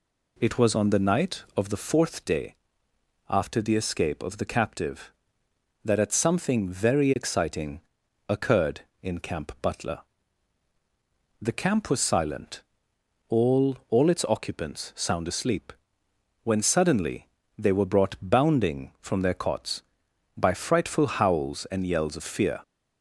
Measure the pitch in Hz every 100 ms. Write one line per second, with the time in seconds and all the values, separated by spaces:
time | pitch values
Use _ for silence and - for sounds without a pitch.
0 | _ _ _ _ 117 - 117 113 104 104
1 | 98 110 185 - - - 98 104 - 156
2 | 165 - - 80 58 _ _ _ _ _
3 | _ _ - 98 - 117 107 110 - -
4 | 82 73 - 101 110 123 107 - 78 67
5 | - _ _ _ _ _ _ _ 107 101
6 | 104 - 165 175 - 120 92 92 113 143
7 | 139 131 - - 80 - 76 73 _ _
8 | _ _ - 104 - 110 76 71 - _
9 | 95 87 - 170 - - 92 - - 78
10 | _ _ _ _ _ _ _ _ _ _
11 | _ _ _ _ 113 - 180 214 - 139
12 | - 92 78 65 - - _ _ _ _
13 | _ _ _ 113 120 131 135 131 _ 113
14 | 156 170 - 107 - - 78 65 - -
15 | - 87 85 - 131 92 - - _ _
16 | _ _ _ _ - 107 - 180 180 120
17 | 78 62 _ _ _ - 104 95 95 101
18 | 95 - 95 123 151 147 95 69 65 _
19 | - 98 92 90 - 69 - - _ _
20 | _ _ _ - 95 92 - 165 - -
21 | 143 - 101 82 69 71 - 95 92 82
22 | 78 80 - - 92 60 - _ _ _